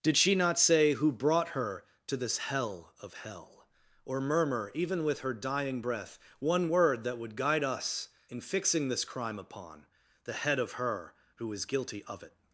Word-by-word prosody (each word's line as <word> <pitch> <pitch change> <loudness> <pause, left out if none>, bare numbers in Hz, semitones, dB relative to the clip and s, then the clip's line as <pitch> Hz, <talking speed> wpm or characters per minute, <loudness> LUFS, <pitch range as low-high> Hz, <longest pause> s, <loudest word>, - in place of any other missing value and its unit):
"Did 155 -2 +4
she 195 - +8
not 175 -2 +3
say 155 -3 +7
who 150 +3 +2
brought 150 +7 +2
her - - -4 0.2
to 135 - -2
this 125 -3 -1
hell 115 -11 -4
of - - -14
hell, - - -15 0.4
or 130 0 -4
murmur 135 -7 0
even 175 +1 -2
with 150 -2 0
her 130 0 -3
dying 130 +2 -3
breath, 115 -5 -5 0.2
one 165 +3 +1
word 165 -9 +4
that 125 0 -4
would 115 -2 -10
guide 150 +3 +2
us 130 -2 -2 0.2
in 120 - -9
fixing 175 -3 +1
this 125 - 0
crime 115 -5 -7
upon 85 -5 -16 0.4
the - - -7
head - - +1
of - - -3
her - - -4 0.2
who 115 -2 -7
is 100 -2 -4
guilty 125 -4 -4
of - - -12
it?" - - -18
135 Hz, 185 wpm, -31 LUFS, 115-155 Hz, 0.4 s, she